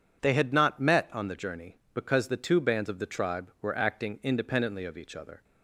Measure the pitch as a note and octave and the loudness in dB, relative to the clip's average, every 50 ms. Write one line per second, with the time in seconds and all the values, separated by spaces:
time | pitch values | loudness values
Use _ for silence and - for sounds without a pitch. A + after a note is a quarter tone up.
0 | _ _ _ _ - C#3 B2+ D3 D3 B2 C3 D3+ D3+ D3 - - C3+ D3 E3+ D3+ | _ _ _ _ 2 4 4 4 2 4 4 4 4 4 2 2 2 4 4 4
1 | - - - A#2 G2+ F#2+ F2+ - - F#2+ F2 E2 E2+ F#2 - _ _ _ _ A#2+ | 2 0 -6 -6 -4 -4 -6 -6 -6 -6 -6 -8 -12 -16 -18 _ _ _ _ -8
2 | - - C3+ C3 A2+ - B2+ A#2+ - - E3+ F3 C#3 B2 A2+ A2 G#2 G#2 G2+ F2+ | -2 2 2 2 2 0 -4 -6 0 2 2 4 4 2 0 0 -2 -4 -4 -6
3 | G#2 - - - G#2 F2+ F2 F2+ F#2 - _ _ - G#2 - A#2 A2+ G#2+ - _ | -8 -6 -2 -2 -2 0 -2 -4 -6 -12 _ _ -6 -4 -2 0 0 -2 0 _
4 | A#2 G#2+ G#2 - - C3+ C3 A2+ A2 - C3 B2 A#2+ A2 G2+ F#2+ F#2 F2 D#2+ F2+ | -6 -6 -6 -6 -2 -2 0 -2 -2 0 0 0 0 -2 -4 -6 -8 -8 -10 -12
5 | D#2 - - D#2+ D#2 - E2 - _ _ _ _ | -16 -14 -14 -14 -14 -14 -18 -20 _ _ _ _